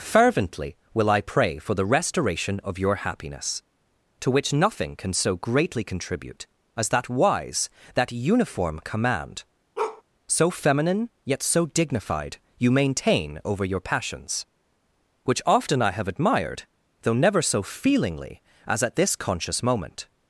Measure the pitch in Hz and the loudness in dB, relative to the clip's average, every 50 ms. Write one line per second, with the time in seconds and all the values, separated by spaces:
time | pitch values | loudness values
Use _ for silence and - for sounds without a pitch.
0 | - - - 214 233 247 - 139 101 87 - - 71 71 - _ _ _ _ 110 | -10 4 6 6 6 6 4 2 -2 -2 -6 -8 -8 -8 -10 _ _ _ _ 2
1 | 107 107 104 104 - - - 147 123 92 71 78 - - 104 92 95 98 127 156 | 4 4 4 2 2 0 2 2 2 2 0 -6 -4 -4 -2 0 2 2 2 0
2 | 175 - - 185 147 104 85 - - - 98 98 - 101 90 90 95 98 101 95 | 0 0 -2 0 0 0 -2 -2 -4 -4 -4 -4 -6 -8 -4 -2 0 0 0 0
3 | - 95 - _ - 71 69 64 - - - - _ _ _ _ _ _ _ _ | -4 -8 -8 _ -10 -12 -10 -8 -6 -6 -6 -6 _ _ _ _ _ _ _ _
4 | _ _ _ _ - 143 123 143 139 - 143 143 175 220 - - 85 71 73 - | _ _ _ _ -2 2 2 2 2 2 2 2 2 2 0 -4 -6 -6 -6 -6
5 | - 95 92 - - 107 92 90 - 117 120 139 165 180 - 123 101 - 92 87 | -6 -2 -2 0 0 0 -2 -2 -2 0 0 0 0 0 -4 -6 -6 -4 -6 -8
6 | - - 92 76 65 62 - _ - _ _ _ _ _ _ 113 113 - - 123 | -6 -6 -8 -8 -8 -14 -14 _ -18 _ _ _ _ _ _ -4 -2 0 0 0
7 | - - 123 127 175 202 143 87 73 60 - - - - _ - - - - 123 | 0 -2 0 2 2 2 2 0 -4 -6 -4 -4 -6 -6 _ -20 -20 -4 -2 -2
8 | 123 - 120 120 123 151 220 254 208 - - - 90 82 78 80 - - - 107 | -2 -2 -2 -2 0 2 2 2 2 0 -2 -2 -2 -2 -2 -6 -10 -6 -4 -2
9 | 117 123 117 82 71 - 92 - - _ _ _ _ _ _ - 453 440 - - | 0 0 0 -2 -6 -10 -12 -16 -16 _ _ _ _ _ _ -6 -6 -6 -6 -14
10 | _ _ _ _ _ - - - - 175 - - - 156 139 143 156 175 185 208 | _ _ _ _ _ -4 2 2 2 2 2 2 2 2 4 4 2 2 0 0
11 | 233 233 _ _ _ 120 135 - - - - 165 170 147 _ 160 165 143 135 107 | -2 -6 _ _ _ -4 -2 -2 0 2 2 2 2 2 _ 0 2 2 0 -2
12 | - - 87 76 73 71 - _ _ _ _ _ 123 123 127 139 143 135 131 - | -2 -2 -4 -4 -4 -8 -12 _ _ _ _ _ 2 4 4 4 4 2 0 0
13 | - 226 196 110 78 73 73 78 _ 104 104 95 101 92 95 90 _ - 143 - | 2 2 2 2 0 -4 -10 -6 _ -4 -2 0 0 -2 -2 -4 _ -2 -4 -2
14 | - - - 65 - - - - - _ _ _ _ _ _ _ _ _ _ _ | -2 -6 -10 -10 -8 -8 -8 -8 -8 _ _ _ _ _ _ _ _ _ _ _
15 | _ _ _ _ _ - 123 - - - 190 - - - 160 127 117 101 87 107 | _ _ _ _ _ -2 -2 0 4 4 4 4 4 2 0 2 2 0 0 0
16 | 101 95 92 - 156 226 269 120 82 65 64 - - _ _ _ _ _ _ _ | -4 -4 -2 0 0 2 2 0 -2 -4 -8 -10 -14 _ _ _ _ _ _ _
17 | - 117 113 120 151 208 208 190 - - - 107 95 - - - - 269 285 254 | -2 0 2 4 4 4 4 2 0 2 0 -2 -2 -4 -10 0 2 2 4 4
18 | 147 95 80 71 69 - - - _ _ _ _ _ - 110 113 123 113 _ - | 2 0 -4 -8 -10 -14 -14 -18 _ _ _ _ _ -4 0 0 0 0 _ 0
19 | 180 - - _ - - 95 82 - - 87 - - 120 127 107 78 - _ - | 2 2 0 _ -2 -2 -2 -2 -2 -4 -4 -2 0 0 0 0 -2 -8 _ -16
20 | - _ _ _ _ | -18 _ _ _ _